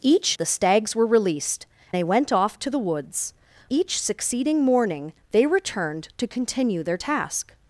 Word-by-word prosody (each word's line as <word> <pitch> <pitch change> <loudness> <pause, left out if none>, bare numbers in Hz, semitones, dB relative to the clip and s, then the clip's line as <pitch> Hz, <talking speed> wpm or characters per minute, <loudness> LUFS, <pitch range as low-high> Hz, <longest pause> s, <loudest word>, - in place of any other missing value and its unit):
Each 315 +10 +4
the 165 - -4
stags 200 +5 +3
were 230 0 +3
released, 200 -10 +1 0.3
they 180 -1 0
went 235 - +2
off 200 +3 +2
to 275 - -4
the 290 - -1
woods; 165 - -3 0.3
each 350 +8 0
succeeding 265 +8 0
morning 210 - +1 0.2
they 230 +6 +5
returned 170 - -2
to 240 - -2
continue 245 -7 -2
their 170 +2 -2
task. 295 +10 -3
225 Hz, 155 wpm, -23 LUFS, 175-265 Hz, 0.3 s, they